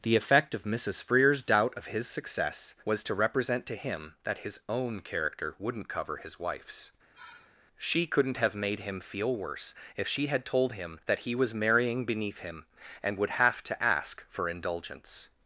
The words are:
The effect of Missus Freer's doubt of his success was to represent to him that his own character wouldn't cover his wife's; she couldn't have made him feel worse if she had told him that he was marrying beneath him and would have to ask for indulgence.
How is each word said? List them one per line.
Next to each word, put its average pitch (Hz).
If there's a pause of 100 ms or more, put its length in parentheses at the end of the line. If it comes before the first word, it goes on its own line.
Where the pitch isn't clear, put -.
The 113
effect 139
of 101
Missus 107
Freer's 135
doubt 110
of -
his 110
success - (120)
was 107
to -
represent 120
to 117
him 82
that 107
his -
own 117
character 78
wouldn't 107
cover 80
his -
wife's; - (840)
she -
couldn't 131
have 107
made 101
him 98
feel 101
worse 90 (220)
if 101
she 143
had 139
told 127
him 85
that 104
he 120
was 120
marrying 117
beneath 107
him 82 (360)
and 101
would 101
have 123
to -
ask -
for 87
indulgence. 85 (160)